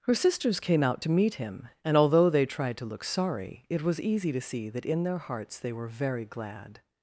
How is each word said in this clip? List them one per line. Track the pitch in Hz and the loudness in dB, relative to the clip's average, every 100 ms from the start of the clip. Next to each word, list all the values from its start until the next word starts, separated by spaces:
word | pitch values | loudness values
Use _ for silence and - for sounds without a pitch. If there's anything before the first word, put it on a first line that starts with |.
Her | - | 0
sisters | 240 370 359 262 185 | 2 2 2 0 0
came | - 160 | 2 4
out | 135 - | 4 0
to | 156 | 0
meet | 170 214 | 2 2
him, | - 110 95 120 _ | 0 -8 -10 -16 _
and | 156 151 | 2 6
although | 151 165 175 | 8 6 6
they | 151 | 4
tried | 135 - 131 117 | 2 -2 -4 -4
to | |
look | 113 107 | -8 -8
sorry, | - - 185 117 95 - _ | -6 -2 -2 -2 -8 -12 _
it | 165 | -2
was | 160 160 | 0 -2
easy | 214 214 180 | -2 0 0
to | 127 | -2
see | - 123 107 | -4 -6 -6
that | 117 | -6
in | - 156 | -2 -2
their | 180 180 | -2 -4
hearts | - 120 104 - | -6 -8 -8 -8
they | 123 | -8
were | 117 117 | -6 -8
very | 113 139 123 | -4 -4 -4
glad. | 110 120 107 104 107 104 _ _ | -6 -8 -8 -10 -16 -20 _ _